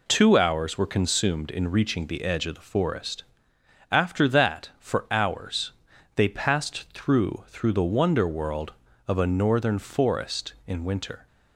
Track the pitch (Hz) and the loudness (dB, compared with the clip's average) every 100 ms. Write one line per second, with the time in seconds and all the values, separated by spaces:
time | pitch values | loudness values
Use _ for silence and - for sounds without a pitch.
0 | - - 214 165 87 80 80 - 98 101 | -2 4 6 8 4 0 -4 -2 -2 0
1 | 90 - 101 80 76 - 87 101 110 90 | 0 0 0 -2 -6 -4 0 0 0 -4
2 | 78 85 90 85 82 80 - 104 85 73 | -6 -6 -4 -4 -4 -10 -4 -2 -2 -4
3 | - - _ _ _ _ _ _ _ 147 | -10 -12 _ _ _ _ _ _ _ 0
4 | 175 - 139 139 117 78 - _ - - | 0 2 4 4 2 -2 -16 _ -4 -4
5 | - 110 101 80 - - - _ _ - | 0 0 0 -2 -8 -8 -8 _ _ -20
6 | _ - 101 - - 147 - - - - | _ 0 0 2 -2 -2 -4 -10 -14 -8
7 | - 131 92 - - - 113 98 87 113 | 0 2 2 -4 -14 -2 0 2 0 2
8 | 175 143 87 78 76 76 78 - _ _ | 2 2 0 -2 -4 -4 -8 -14 _ _
9 | - 92 90 90 104 117 113 104 - - | -4 0 2 2 2 2 0 -2 -2 0
10 | 127 87 - - - - - 90 85 98 | 0 0 -4 -8 -10 -18 -8 -6 -4 -4
11 | - - _ _ _ | -6 -14 _ _ _